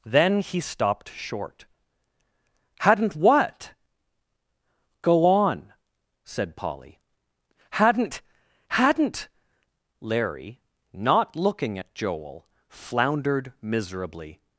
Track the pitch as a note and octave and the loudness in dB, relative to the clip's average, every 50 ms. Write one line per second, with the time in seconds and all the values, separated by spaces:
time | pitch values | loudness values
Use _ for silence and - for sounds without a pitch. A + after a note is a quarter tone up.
0 | _ A2 A#2 C#3+ E3 F#3+ G3+ G3+ F#3+ - - F3 - - - - A#2 G2+ G#2 - | _ 4 4 4 4 4 2 0 -2 -2 -6 -6 -6 -6 -4 -2 0 0 0 -2
1 | - - - - - - B2 G#2 F#2+ - _ _ - _ _ _ _ _ _ _ | -6 -20 -16 -14 -12 -10 -8 -8 -8 -10 _ _ -20 _ _ _ _ _ _ _
2 | _ _ _ _ _ _ _ _ _ _ _ _ _ _ _ _ - F#3+ A3 G3 | _ _ _ _ _ _ _ _ _ _ _ _ _ _ _ _ 4 4 4 4
3 | A3 G3+ - D3+ D#3+ A3 C#4 D4 - - - _ - - - _ _ _ _ _ | 2 -2 -2 4 4 6 6 6 2 0 -6 _ -20 -20 -20 _ _ _ _ _
4 | _ _ _ _ _ _ _ _ _ _ _ _ _ _ _ _ _ _ _ _ | _ _ _ _ _ _ _ _ _ _ _ _ _ _ _ _ _ _ _ _
5 | - E3+ E3+ E3 E3 F3+ F#3+ G3+ G#3 F3+ A2+ D#2 - G2+ _ _ _ _ _ _ | 2 4 4 6 6 6 4 4 2 0 0 -4 -10 -18 _ _ _ _ _ _
6 | _ _ _ _ _ - - - G2+ E2+ E2 - - E2 C#2+ C2+ C2 C2+ - _ | _ _ _ _ _ -10 -6 -6 -6 -6 -6 -8 -8 -8 -8 -8 -16 -20 -20 _
7 | _ _ _ _ _ _ _ _ _ _ _ _ _ _ - - G#3 A3+ A3+ A3+ | _ _ _ _ _ _ _ _ _ _ _ _ _ _ 0 2 2 4 4 2
8 | A#3 - - - _ _ _ _ _ _ _ _ _ _ - - B3+ C#4 D4+ - | -2 -4 -6 -14 _ _ _ _ _ _ _ _ _ _ 0 2 2 2 4 2
9 | D4+ A#3 - - - _ _ _ _ _ _ _ _ _ _ _ _ _ _ _ | 0 0 -2 -8 -14 _ _ _ _ _ _ _ _ _ _ _ _ _ _ _
10 | - A2 A2 A#2+ A#2 F#2 D2 C2+ C2+ G2 A#2+ _ _ _ _ _ _ _ - F#2 | -6 -4 -2 -2 -2 -2 -4 -8 -12 -16 -16 _ _ _ _ _ _ _ -12 -4
11 | G#2 B2 D#3 G#3+ G#3+ - _ D#3+ F3+ G3+ G3+ - D3 A2+ G2+ F#2 F#2 _ _ - | 0 2 2 2 2 0 _ -2 -2 -2 -2 -2 -6 -6 -4 -8 -10 _ _ -6
12 | A2+ G2 F2 D#2 D2+ D2 C#2 E2 _ _ _ _ _ _ - - - - A#2+ A#2+ | -4 -4 -4 -6 -8 -14 -16 -18 _ _ _ _ _ _ -20 -20 -14 -4 0 2
13 | A#2+ C#3 D3+ D3 C3+ C#3+ C#3 C3+ B2+ B2+ _ _ - G#2+ A2 A2+ G#2 F2 F#2 F#2 | 2 2 0 -2 -2 -2 -2 -2 -4 -8 _ _ -6 -4 -2 -2 -2 -4 -6 -8
14 | F#2 E2+ D#2+ E2 D#2+ D#2 D#2 _ _ _ _ | -8 -8 -10 -12 -14 -14 -16 _ _ _ _